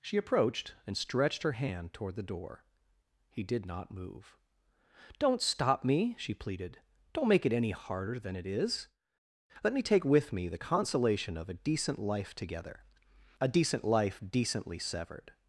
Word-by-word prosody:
She 205 - -3
approached, 205 - +2
and 100 - -4
stretched 140 +4 +1
her 155 - +3
hand 95 - -4
toward 100 -4 -8
the 110 - -6
door. - - -10 0.7
He - - -6
did 115 0 -2
not 90 +4 -9
move. 95 -2 -13 0.8
"Don't 255 -4 +3
stop 135 - +3
me," 180 - +3
she - - -4
pleaded. - - -9 0.3
"Don't 305 -8 +1
make 190 -4 +7
it - - +4
any 115 -2 +2
harder 95 +6 -5
than 95 -5 -7
it 90 - -9
is. 155 - -1 0.7
Let - - +2
me 265 - +2
take 200 - +5
with 145 0 +6
me 90 -4 -3
the 85 0 -7
consolation 105 -6 +1
of 80 +3 -8
a - - -6
decent 145 - -1
life 100 -3 -3
together - - -9 0.6
a 130 - +5
decent 165 -2 +3
life 105 -3 +3
decently 120 +1 -1
severed." - - -6
115 Hz, 165 wpm, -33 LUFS, 95-150 Hz, 0.8 s, make